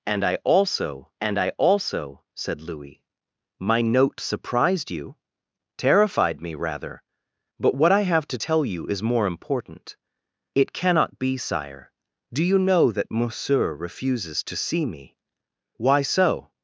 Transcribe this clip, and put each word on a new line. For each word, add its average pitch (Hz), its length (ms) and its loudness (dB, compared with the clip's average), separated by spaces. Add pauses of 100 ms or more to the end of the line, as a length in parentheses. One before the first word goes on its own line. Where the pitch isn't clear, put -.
"And 104 180 0
I 92 200 2
also 110 760 0
and 104 180 -2
I 92 200 2
also," 92 760 0
said 78 280 -6
Louis. 73 420 -10 (560)
"My 113 220 2
note 123 380 2
surprised 135 720 -2
you?" 78 260 -8 (600)
"Terrified 127 640 2
me 82 140 -6
rather. 76 480 -6 (560)
But 123 160 2
what 160 180 4
I 208 100 2
have 175 260 0
to 120 100 -4
tell 156 280 0
you 87 220 -4
is 95 160 -4
more 117 240 2
important." - 680 -6 (580)
"It 139 180 2
cannot 175 460 0
be, 131 180 -2
sire. 71 560 -6 (400)
Do 135 120 0
you 190 140 2
know 180 340 4
that 101 180 -2
Monsieur 113 640 0
refuses 87 680 -6
to - 120 -10
see 170 300 -2
me?" 73 320 -10 (600)
"Why 139 240 2
so?" 139 480 0 (140)